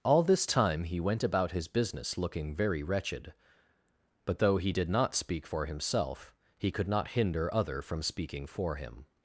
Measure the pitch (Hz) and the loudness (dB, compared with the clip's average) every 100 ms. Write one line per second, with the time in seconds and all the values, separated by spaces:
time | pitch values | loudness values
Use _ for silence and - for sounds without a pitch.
0 | 123 151 165 190 - 135 101 80 85 87 | 6 6 6 4 4 4 4 2 -2 0
1 | 87 110 113 95 90 90 80 120 113 - | 0 0 2 2 2 -2 0 0 0 -4
2 | - - 87 82 76 76 104 80 73 98 | -6 -4 -2 -2 -4 -2 0 0 -2 -2
3 | - - - - _ _ _ _ _ _ | -2 -8 -10 -20 _ _ _ _ _ _
4 | _ _ - 90 104 98 95 92 85 101 | _ _ -4 2 4 4 2 0 2 2
5 | 131 - - 85 - 80 73 76 - 117 | 0 -2 -4 -6 -4 -4 -4 -4 -2 -2
6 | 69 67 - _ _ _ 101 - 95 104 | -2 -6 -14 _ _ _ -2 0 0 0
7 | - 120 101 85 85 113 78 69 - 82 | 0 0 2 0 0 0 0 -4 -4 -4
8 | - - 80 71 - - 87 71 62 58 | -4 -4 -6 -6 -8 -4 -4 -4 -8 -12
9 | - _ | -20 _